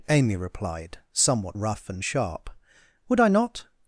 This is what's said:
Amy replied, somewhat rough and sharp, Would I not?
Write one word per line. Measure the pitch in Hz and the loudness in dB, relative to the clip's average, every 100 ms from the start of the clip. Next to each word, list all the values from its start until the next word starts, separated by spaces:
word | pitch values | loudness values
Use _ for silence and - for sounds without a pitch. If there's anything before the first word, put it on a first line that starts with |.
| - | 2
Amy | 151 123 | 2 2
replied, | 95 90 - 95 82 82 - _ | 0 -6 -8 -8 -8 -12 -18 _
somewhat | - - 120 90 | 0 2 2 -2
rough | 101 107 104 - | -4 -4 -4 -8
and | 92 | -8
sharp, | - 135 98 78 - - _ _ _ _ - | -4 -2 -2 -6 -12 -18 _ _ _ _ 0
Would | 240 | 4
I | 220 | 6
not? | 202 240 - - _ | 4 2 -6 -20 _